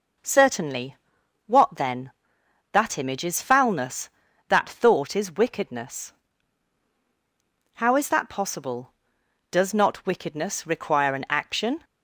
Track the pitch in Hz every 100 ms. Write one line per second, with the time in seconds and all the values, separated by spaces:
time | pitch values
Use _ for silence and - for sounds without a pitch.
0 | _ _ - 277 269 - 151 131 131 -
1 | _ _ _ _ - 247 - 160 131 123
2 | 131 _ _ _ _ _ _ 196 220 -
3 | 131 131 175 - - 269 254 165 127 -
4 | - _ _ _ _ 190 - - 240 165
5 | 139 196 196 151 233 - 196 120 127 -
6 | - _ _ _ _ _ _ _ _ _
7 | _ _ _ _ _ _ _ - 233 269
8 | 285 311 - - 196 - 139 120 127 _
9 | _ _ _ _ _ 175 190 214 202 -
10 | - 180 170 151 151 - 156 165 - 147
11 | 139 135 - 147 - - 220 311 _ _